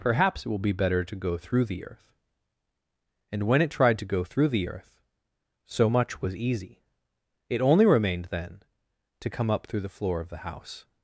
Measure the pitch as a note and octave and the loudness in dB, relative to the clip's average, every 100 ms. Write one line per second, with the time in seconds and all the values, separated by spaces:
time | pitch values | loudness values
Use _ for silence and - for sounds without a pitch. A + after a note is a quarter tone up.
0 | B2 A#2 F#3+ - - G#2 G2+ F#2+ F#2+ F2+ | 0 2 0 -2 -6 -2 -2 0 0 0
1 | F2+ G2 F#2 E2+ - B2 A2+ F2+ - - | -2 -6 -4 -6 -2 -2 0 -4 -10 -18
2 | _ _ _ _ _ _ _ _ _ _ | _ _ _ _ _ _ _ _ _ _
3 | _ _ _ G#2 G#2 C3+ D#3+ - B2+ A2+ | _ _ _ -4 2 2 2 4 2 2
4 | F#2+ F#2+ F2 - D3+ A#2 E2+ - - _ | -2 -4 -2 0 0 0 -2 -8 -16 _
5 | _ _ _ _ _ _ _ - A2 B2 | _ _ _ _ _ _ _ 0 2 2
6 | A#2+ - F#2+ F#2+ A#2+ A#2 F#2 - _ _ | 0 -4 -6 -4 -2 -4 -6 -18 _ _
7 | _ _ _ _ _ A#2+ C3 E3+ A3 C3 | _ _ _ _ _ 0 4 6 8 6
8 | G2+ F2+ F2 F2 F2 G2+ _ _ _ _ | 4 -2 -6 -8 -8 -16 _ _ _ _
9 | _ _ A2 - A2+ G#2+ - G#2+ G2 - | _ _ -8 -2 0 0 -2 -6 -6 -4
10 | G2 E2+ E2+ E2 F2+ D#2 - - _ _ | -2 -2 -6 -10 -10 -12 -16 -20 _ _